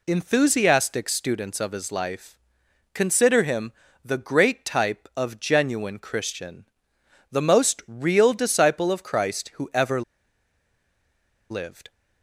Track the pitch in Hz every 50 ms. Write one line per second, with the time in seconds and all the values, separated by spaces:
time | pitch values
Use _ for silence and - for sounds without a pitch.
0 | _ - 170 180 - - - 247 285 285 - 262 214 175 143 135 - - - 127
1 | 107 - - - - 135 120 107 104 98 - - 107 98 101 98 92 - 104 95
2 | 92 92 95 95 - - _ _ _ _ _ _ _ _ _ _ _ _ _ -
3 | 190 185 - - 240 247 254 240 175 147 123 110 110 117 _ _ _ _ _ _
4 | _ 127 135 127 - - 135 151 185 254 254 _ _ - - 131 110 104 107 _
5 | _ - _ 131 127 120 113 107 - - 151 151 147 135 120 110 107 98 101 101
6 | - - - 113 101 - - - 92 87 85 90 98 _ _ _ _ _ _ _
7 | _ _ _ _ _ _ 127 139 151 156 175 233 269 - - - - - 117 120
8 | 135 170 180 196 214 247 247 208 254 233 - - 160 151 151 - 175 175 190 185
9 | _ - - 113 101 98 101 - - - _ - 139 - - 123 135 123 135 127
10 | 117 _ _ _ _ _ _ _ _ _ _ _ _ _ _ _ _ _ _ _
11 | _ _ _ _ _ _ _ _ _ _ 113 101 87 85 - - - - _ _
12 | _ _ _ _